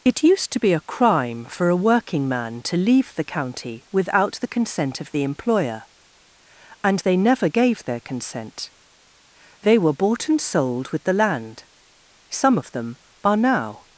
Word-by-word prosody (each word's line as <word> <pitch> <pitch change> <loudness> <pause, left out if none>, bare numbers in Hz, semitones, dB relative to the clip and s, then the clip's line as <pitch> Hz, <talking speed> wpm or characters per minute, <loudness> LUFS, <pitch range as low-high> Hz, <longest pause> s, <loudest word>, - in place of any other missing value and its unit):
It 255 +4 +2
used 370 +5 +4
to 255 - 0
be 205 -6 +3
a 165 - +1
crime 140 - 0
for 175 +7 -1
a 175 - +3
working 190 - +1
man 120 -2 -5
to - - -2
leave 245 +9 +3
the 160 - -4
county 125 -5 -8
without 195 +1 +1
the 245 - -4
consent 175 - -2
of 155 -3 -12
the 150 - -2
employer; 140 - -2 1.0
and 195 -1 +3
they 185 -1 +1
never 220 -2 +3
gave 235 +2 +1
their 120 -2 -5
consent. 115 -2 -6 0.9
They 220 +2 +6
were 160 -8 +3
bought 205 - -1
and 310 0 +3
sold 130 - 0
with 155 -2 -5
the 185 - +1
land. 155 - -1 0.6
Some 270 -3 +3
of - - -7
them 120 0 -8 0.3
are 205 +1 +4
now. 220 - 0
175 Hz, 165 wpm, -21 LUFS, -, 1.0 s, They